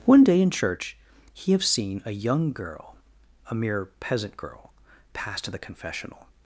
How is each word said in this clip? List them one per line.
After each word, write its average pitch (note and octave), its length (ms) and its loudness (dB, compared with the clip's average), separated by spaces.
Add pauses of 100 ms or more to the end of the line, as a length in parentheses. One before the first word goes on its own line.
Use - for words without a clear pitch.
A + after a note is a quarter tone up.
One C4+ 180 10
day F#3 180 6
in F#3+ 80 4
church - 480 -4 (340)
he - 200 -4
have F#3+ 120 2
seen G2 420 -2
a A2+ 60 -8
young B2 420 -2
girl - 420 -14 (560)
a A#2+ 40 -4
mere G#2 300 -2 (140)
peasant - 360 -4
girl - 360 -18 (420)
pass - 280 -10
to - 100 -12
the - 80 -10
confessional. - 680 -14 (180)